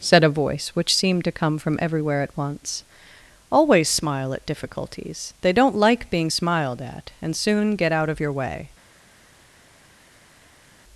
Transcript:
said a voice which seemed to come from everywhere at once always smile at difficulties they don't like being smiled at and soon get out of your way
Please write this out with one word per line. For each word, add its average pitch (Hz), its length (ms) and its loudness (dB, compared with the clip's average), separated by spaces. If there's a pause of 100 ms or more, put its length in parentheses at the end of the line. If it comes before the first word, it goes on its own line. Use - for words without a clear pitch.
said 170 220 6
a 160 60 6
voice 143 440 -2
which - 220 0
seemed 180 280 0
to 175 80 0
come 156 280 -2
from 156 200 -2
everywhere 151 440 0
at 131 120 -8
once - 480 -6 (680)
always 262 360 6
smile 135 460 -4
at - 140 -8
difficulties - 960 -10
they 185 120 4
don't 240 220 4
like 220 340 2
being 165 220 0
smiled 151 500 -2
at 131 320 -14 (100)
and 160 140 -4
soon 214 400 0
get 165 160 0
out 156 180 0
of 156 80 -4
your 147 140 -2
way 135 380 -6 (2250)